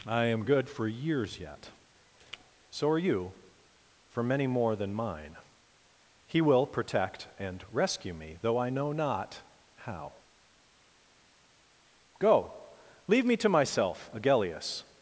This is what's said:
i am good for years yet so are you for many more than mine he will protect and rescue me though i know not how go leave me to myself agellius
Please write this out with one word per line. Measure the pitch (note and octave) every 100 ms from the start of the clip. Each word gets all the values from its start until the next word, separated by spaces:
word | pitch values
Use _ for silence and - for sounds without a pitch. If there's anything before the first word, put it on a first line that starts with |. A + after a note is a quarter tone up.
| A2
i | A#2
am | A#2 A2+
good | A2 C#3 C3
for | - A2
years | A#2 D#3 D3 - -
yet | D#2 C#2+ - - _ _ _ _ - - - _ _
so | - D3
are | D#3+
you | F3+ G#2+ F2+ - - - _ _ _ _ _
for | -
many | A#2+ C#3 C3+
more | B2+ A2+
than | G#2+ G2
mine | G#2 A2+ D#2 D2+ - - _ _ _ _ _ _ _
he | _ E3
will | D3+ B2+
protect | C#3+ - A2+ G#2+ F#2 - - -
and | G2 F2+ -
rescue | A2 F#3 - F#2+
me | E2 D#2 E2+
though | A2+ A#2+
i | B2
know | C3+ D3
not | D#3 D3 G2+ G#2 - - - _
how | - - F2+ D2+ - _ _ _ _ _ _ _ _ _ _ _ _ _ _ _ _ _ _ _ _
go | G3+ D3+ - - - - - - -
leave | A#3 B3
me | A#3
to | A3
myself | E3 C3 - G2 - -
agellius | A2 C3 C3 F#2 D#2 - - - -